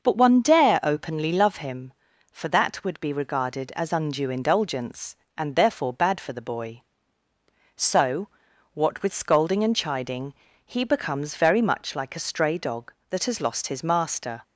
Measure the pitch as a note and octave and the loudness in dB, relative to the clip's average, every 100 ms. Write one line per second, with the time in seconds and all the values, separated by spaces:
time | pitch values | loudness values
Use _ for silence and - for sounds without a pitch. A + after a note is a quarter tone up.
0 | - G#3+ B3 B3 A#3+ D#4+ C4+ F3+ D3 D3 | 0 6 6 6 6 6 6 4 2 -2
1 | E3 D#3+ D#3 F3+ G#3 - C#3+ B2+ C3 _ | -2 -4 0 2 2 0 -10 -10 -12 _
2 | _ _ _ - D#3+ F3+ - - F#3+ D#3+ | _ _ _ -10 0 0 0 -4 -8 -4
3 | D3+ C#3+ C#3 C#3+ B2+ C3+ C3 - E3 E3 | -4 -4 -2 -2 -2 -4 -8 -6 -2 -2
4 | D3+ C3+ C3+ B2+ C3 G3 G#3 C3+ A#2+ - | -2 -2 -4 -2 0 2 0 -4 -6 -10
5 | - - _ - D3+ C#3 G#3+ - C3 B2 | -14 -14 _ -8 -2 2 2 2 -6 0
6 | F3 F#3+ - A#2+ A#2 A#2 A2+ A#2 _ _ | 0 0 -6 -10 -8 -8 -8 -12 _ _
7 | _ _ _ _ _ _ _ - - F#3 | _ _ _ _ _ _ _ -4 2 4
8 | C3+ C3+ - _ _ _ _ - D#3 - | 2 0 -6 _ _ _ _ -2 -2 0
9 | G3 - - D3+ D#3+ G3 A3 A3+ D#3+ C3+ | -4 -4 4 4 4 2 2 0 -2 -4
10 | B2+ B2+ C#3 - _ _ _ B3 B3 - | -4 -6 -8 -12 _ _ _ -6 -2 -2
11 | - C#3+ D3 - E3 G#3 G#3+ - - D3 | -2 -4 -6 2 4 4 2 -2 -4 -8
12 | C3+ D#3+ - - D#3 E3+ D3 A#2 A#2+ _ | -8 -8 -8 -2 -2 0 -4 -6 -10 _
13 | _ F#3 - A3+ C3 - - C3 E3 E3+ | _ -4 -4 -2 -2 -4 -6 -6 0 0
14 | E3 - B2 A#2 _ | 0 -6 -8 -10 _